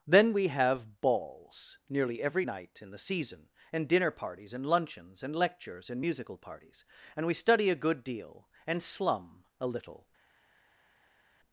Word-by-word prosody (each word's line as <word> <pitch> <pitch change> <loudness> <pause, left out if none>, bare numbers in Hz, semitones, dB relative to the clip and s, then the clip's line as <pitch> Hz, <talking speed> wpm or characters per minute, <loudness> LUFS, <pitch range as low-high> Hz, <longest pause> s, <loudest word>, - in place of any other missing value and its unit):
Then 205 +8 +9
we 200 -2 +3
have 130 - 0
balls - - -1
nearly 135 -4 -1
every 180 +6 +1
night 90 - -8
in 100 -2 -16
the 105 - -11
season 160 - -1 0.2
and 160 -3 -2
dinner 175 -1 +5
parties 100 +1 -10
and 130 +2 -7
luncheons 150 - -1
and 145 +4 -6
lectures 170 - -2
and 120 +1 -5
musical 140 -5 -2
parties, - - -14 0.3
and 155 - -2
we 170 - +2
study 215 +3 +6
a 180 - +4
good 160 -5 -1
deal 120 -4 -10 0.2
and 165 +1 0
'slum' 90 - +2
a 130 - -3
little. 120 -1 -9
140 Hz, 155 wpm, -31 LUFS, 115-170 Hz, 0.3 s, Then